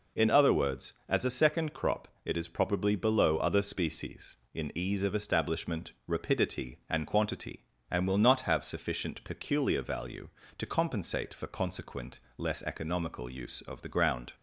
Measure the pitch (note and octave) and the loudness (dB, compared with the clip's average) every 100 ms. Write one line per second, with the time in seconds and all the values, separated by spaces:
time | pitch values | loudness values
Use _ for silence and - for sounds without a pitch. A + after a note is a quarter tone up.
0 | _ - A2 C#3 C#3 E2 C#2 C2+ - - | _ 0 6 6 6 4 2 0 -8 -12
1 | - F#2+ B2+ - D#3 E3+ D#3 - D#2+ - | -2 0 2 4 4 2 -4 -2 0 -2
2 | - _ D2+ D#2+ E2 - F#2+ G2 G2+ G#2 | -6 _ -4 -4 -4 0 0 2 2 2
3 | G#2+ A2 E2+ D#2+ F2 G2+ - - E2+ - | 2 4 4 4 4 2 2 0 0 0
4 | - - - - _ - D2+ - F#2 G2+ | -6 -10 -16 -18 _ -6 -4 -2 0 0
5 | F#2+ G2 - E2+ D#2 D#2+ - E2 D#2+ _ | 0 0 2 0 2 -2 -2 -4 -6 _
6 | - E2 - C3+ G2+ - B1+ C2+ _ D#2+ | -4 -2 0 0 0 -2 -6 -10 _ -4
7 | D#2 G#2 G#2+ - - - _ _ _ F2+ | 0 0 0 -4 -8 -12 _ _ _ -2
8 | F#2 G2 A#2 C3 - D#2 - - - E2 | 2 4 6 4 2 0 0 -4 -4 -4
9 | D#2+ - - - - D3 A#2+ D2 C2 B1 | -4 -8 -10 -10 -2 0 2 0 0 -6
10 | A#1+ G1+ G1+ _ - - - - E3 A2 | -6 -10 -12 _ -20 -10 -2 0 0 0
11 | - C#2+ - - - - F2+ - - - | 0 -2 -4 -8 -10 -4 -2 -2 -8 -8
12 | B1 - _ - E2 D#2 - - D#2+ F2+ | -8 -12 _ -4 -2 -2 -4 -6 -2 -2
13 | E2 - B1+ B1+ A#1+ - - C2+ - F2+ | -2 -6 -8 -8 -6 -8 -8 -10 -4 2
14 | E2 B1 A#1+ - | 2 2 -8 -16